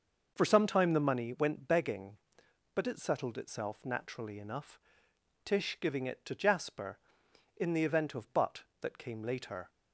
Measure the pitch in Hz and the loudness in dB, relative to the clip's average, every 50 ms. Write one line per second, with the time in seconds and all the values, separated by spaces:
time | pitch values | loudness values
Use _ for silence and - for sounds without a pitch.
0 | _ _ _ _ _ _ _ - 180 - - 208 214 202 - 190 185 175 160 151 | _ _ _ _ _ _ _ 0 4 6 6 6 6 6 4 4 6 6 4 4
1 | 147 143 131 123 117 117 127 - 151 151 151 139 139 - 170 175 139 131 107 98 | 4 4 2 2 -2 -6 -2 0 0 0 0 -4 0 2 2 2 2 0 -4 -4
2 | 98 98 104 _ _ _ _ - _ _ _ _ _ _ _ 180 - 247 233 - | -8 -12 -16 _ _ _ _ -20 _ _ _ _ _ _ _ -4 -4 -4 -6 -6
3 | - - 151 - - 123 110 113 - - - - 107 104 110 - - 135 123 - | -2 -2 -2 0 -2 -6 -6 -8 -10 -8 -8 -6 -6 -6 -8 -8 -6 -4 -4 -4
4 | - - - - 113 107 104 104 104 104 113 143 147 - - - _ _ _ _ | -4 -8 -10 -10 -10 -8 -10 -10 -8 -8 -8 -8 -8 -12 -20 -20 _ _ _ _
5 | _ _ _ _ _ _ _ _ _ - 202 202 - - - _ - 165 135 135 | _ _ _ _ _ _ _ _ _ 0 0 0 0 -2 -6 _ -4 -2 -2 -2
6 | 127 127 - _ _ - 131 - - 202 196 165 - - _ - 101 95 95 _ | -4 -4 -6 _ _ -10 -6 0 2 2 2 2 -2 -10 _ -8 -8 -8 -8 _
7 | _ _ _ _ _ _ _ _ _ _ _ - 185 170 170 160 160 151 151 160 | _ _ _ _ _ _ _ _ _ _ _ -4 -2 0 2 2 2 2 2 0
8 | 156 143 - 123 104 _ _ 170 117 - _ - - _ _ _ - - _ - | 0 0 -4 -8 -8 _ _ 2 2 2 _ -16 -20 _ _ _ -8 -8 _ -8
9 | - 127 113 110 107 117 127 123 - - 104 92 87 - _ _ _ _ | -10 -8 -8 -6 -4 -4 -4 -4 -6 -8 -10 -10 -10 -12 _ _ _ _